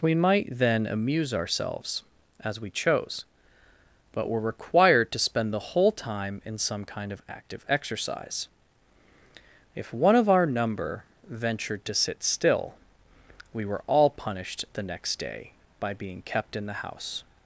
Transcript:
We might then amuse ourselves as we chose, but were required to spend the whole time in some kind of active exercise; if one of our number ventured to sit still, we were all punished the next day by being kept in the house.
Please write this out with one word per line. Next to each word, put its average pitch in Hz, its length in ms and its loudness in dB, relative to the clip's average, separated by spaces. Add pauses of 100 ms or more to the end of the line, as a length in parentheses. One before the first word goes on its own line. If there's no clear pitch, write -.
We 160 140 2
might 175 420 2
then 113 300 4
amuse 127 460 0
ourselves 87 680 -4 (420)
as 107 160 -6
we 104 120 -10
chose, - 520 0 (880)
but - 160 -2
were 113 100 0
required 123 720 6
to 156 80 -4
spend 110 340 0
the 107 60 -2
whole 185 320 2
time 101 520 -6
in 110 140 -8
some 104 280 -2
kind 104 260 -8
of 98 180 -10
active - 400 -14
exercise; - 800 -4 (1300)
if - 180 -10
one 165 220 4
of 240 120 4
our 185 200 6
number 110 580 -2 (240)
ventured 113 560 -4
to 107 80 -6
sit - 300 -2
still, - 520 0 (760)
we 113 100 -4
were 101 220 -4
all 147 240 6
punished - 640 -6
the 104 100 -6
next 87 340 -6
day 57 360 -10 (260)
by 101 140 -4
being 95 300 -10
kept - 320 -4
in 104 100 -4
the 104 80 -8
house. - 500 -10 (220)